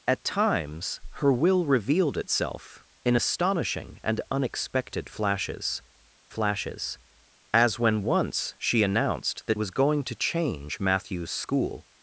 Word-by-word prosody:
At - - +2
times 80 +2 0
her 140 -1 +4
will 180 +7 +3
revealed 140 - +2
itself - - -2 0.2
in 120 0 +3
astonishing 175 +9 0
and 110 0 0
unexpected 130 -1 -2
flashes 100 -2 -2 0.5
flashes, 105 -2 -2 0.6
as 115 0 +5
when 110 -3 +3
once - - 0
she 115 -3 +3
announced 100 -1 0
that 110 -1 +1
was 105 -3 -2
going 145 +4 +2
to - - -5
change 115 - -2
Matthew's 95 -3 -1
school. - - -2
115 Hz, 120 wpm, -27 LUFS, 100-140 Hz, 0.6 s, as